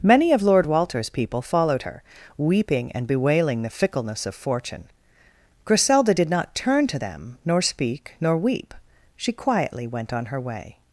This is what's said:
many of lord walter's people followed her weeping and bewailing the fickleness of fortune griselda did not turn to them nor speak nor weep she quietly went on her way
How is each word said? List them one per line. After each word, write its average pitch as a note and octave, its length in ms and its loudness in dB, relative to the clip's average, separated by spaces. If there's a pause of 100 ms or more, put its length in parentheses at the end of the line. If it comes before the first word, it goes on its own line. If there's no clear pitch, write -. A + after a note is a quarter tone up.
many C4+ 280 6
of B3+ 100 4
lord F#3+ 240 6
walter's D#3 440 0
people A#2+ 340 -4
followed D#3+ 400 0
her - 220 -12 (340)
weeping D3+ 560 0
and B2 140 -4
bewailing C3+ 560 2
the A2+ 60 -4
fickleness - 580 -4
of F#2+ 80 -6
fortune - 500 -6 (800)
griselda A3 500 4
did F3 160 2
not F3 260 -2
turn C#4 340 0
to C#3+ 120 -4
them G2+ 480 -10
nor E3+ 160 2
speak - 580 -4
nor E3 160 2
weep G#3+ 380 -2 (420)
she - 160 -4
quietly D#3 560 -2
went A2+ 240 -6
on A#2+ 140 -4
her C3 140 -6
way A#2+ 380 -10 (140)